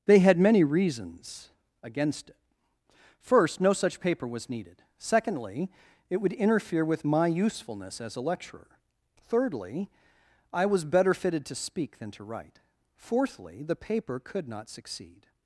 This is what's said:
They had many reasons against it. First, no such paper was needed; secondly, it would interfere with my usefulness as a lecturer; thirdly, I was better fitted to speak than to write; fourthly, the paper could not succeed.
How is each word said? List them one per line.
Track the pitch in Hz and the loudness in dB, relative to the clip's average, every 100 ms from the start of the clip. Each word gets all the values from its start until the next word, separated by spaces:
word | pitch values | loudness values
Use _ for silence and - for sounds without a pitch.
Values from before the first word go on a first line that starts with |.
They | - 202 | 8 8
had | 185 175 | 8 6
many | 196 220 | 6 6
reasons | 147 156 190 117 87 85 - - - _ _ _ | 6 4 0 -2 -12 -14 -18 -18 -20 _ _ _
against | 120 113 151 - - | -12 -4 -2 -4 -12
it. | _ _ _ _ _ _ _ _ _ | _ _ _ _ _ _ _ _ _
First, | - 254 160 - | 2 4 4 2
no | 190 | 2
such | 196 185 - | 2 -2 -2
paper | 180 160 123 | -4 -4 -6
was | 117 - | -8 -8
needed; | 120 90 90 _ _ | -10 -10 -20 _ _
secondly, | - 220 - 147 107 110 185 _ _ _ _ | 0 0 0 -6 -6 -6 -8 _ _ _ _
it | 180 | -2
would | 185 | -2
interfere | 190 196 220 - 165 | 0 2 2 0 -2
with | 160 160 | 0 -2
my | 147 151 170 | 0 2 2
usefulness | 165 214 - - 104 95 - | 2 0 -2 -12 -12 -12 -12
as | 113 | -10
a | - | -6
lecturer; | 135 175 - - - _ _ _ _ _ | -6 -6 -10 -18 -20 _ _ _ _ _
thirdly, | _ 233 262 131 92 143 202 _ _ _ _ _ _ | _ -2 0 -4 -8 -8 -10 _ _ _ _ _ _
I | 170 | -2
was | 202 196 | 0 0
better | 151 180 190 | 2 2 4
fitted | 175 185 165 | 2 0 -2
to | 135 | -6
speak | - - - 143 _ | -10 -8 -6 -8 _
than | 110 | -14
to | - | -14
write; | 104 110 76 _ _ _ _ | -14 -14 -14 _ _ _ _
fourthly, | _ - 233 269 - 87 90 | _ -2 0 0 -4 -16 -12
the | 151 | -6
paper | 165 - 220 - 127 | -6 -2 -4 -2 -10
could | - 196 135 | -6 -8 -6
not | 107 110 | -10 -12
succeed. | - - - 85 92 _ _ | -18 -14 -14 -14 -20 _ _